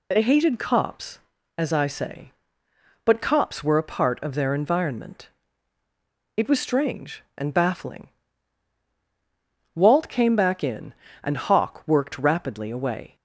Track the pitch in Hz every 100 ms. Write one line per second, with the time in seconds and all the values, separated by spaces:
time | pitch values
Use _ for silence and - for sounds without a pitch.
0 | _ 202 220 294 311 240 - 226 - -
1 | - - _ _ _ - 156 156 143 -
2 | - - - _ _ _ _ _ _ _
3 | - 226 - 302 - - 147 151 156 -
4 | 139 123 147 135 135 143 147 175 170 117
5 | - - - _ _ _ _ _ _ _
6 | _ _ _ - 220 277 - 247 294 113
7 | - - _ - 147 156 175 180 123 -
8 | - _ _ _ _ _ _ _ _ _
9 | _ _ _ _ _ _ _ 165 196 285
10 | - - 233 220 185 185 139 107 110 -
11 | - - - 139 - 196 95 - - 151
12 | 135 - 143 170 135 107 107 120 131 110
13 | - _